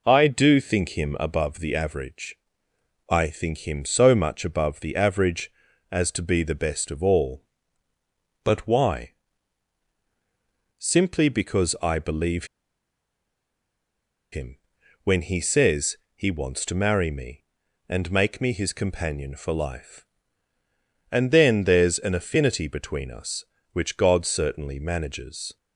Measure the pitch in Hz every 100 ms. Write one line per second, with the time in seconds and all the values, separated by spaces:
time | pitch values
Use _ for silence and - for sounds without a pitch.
0 | - 135 151 123 143 139 - 107 85 -
1 | 73 71 78 80 76 73 80 71 78 71
2 | 65 - - - _ _ _ _ _ _
3 | _ 85 80 - 82 78 - 73 69 -
4 | 127 117 78 - 90 82 76 - 82 82
5 | 101 95 92 85 - _ _ _ _ 92
6 | 87 - 87 87 80 76 78 73 - 76
7 | 92 92 67 65 _ _ _ _ _ _
8 | _ _ _ _ - 107 - 120 127 67
9 | 57 _ _ _ _ _ _ _ _ _
10 | _ _ _ _ _ _ _ _ - 170
11 | 185 - 151 120 92 104 87 - 85 80
12 | 78 78 85 85 - _ _ _ _ _
13 | _ _ _ _ _ _ _ _ _ _
14 | _ _ _ - 62 67 _ _ _ _
15 | - 92 82 90 - 147 120 73 - -
16 | _ _ 101 80 65 65 - 90 104 104
17 | 85 69 62 69 _ _ _ _ _ 92
18 | 87 95 104 - 127 101 95 - 101 -
19 | 82 71 69 69 - 80 71 64 - -
20 | _ _ _ _ _ _ _ _ _ _
21 | _ 123 127 160 147 107 92 90 87 85
22 | 104 87 - - 143 - 76 73 - 76
23 | 65 57 - - - _ _ - - -
24 | 95 90 - - 76 - 71 69 80 85
25 | 76 - 64 - - - _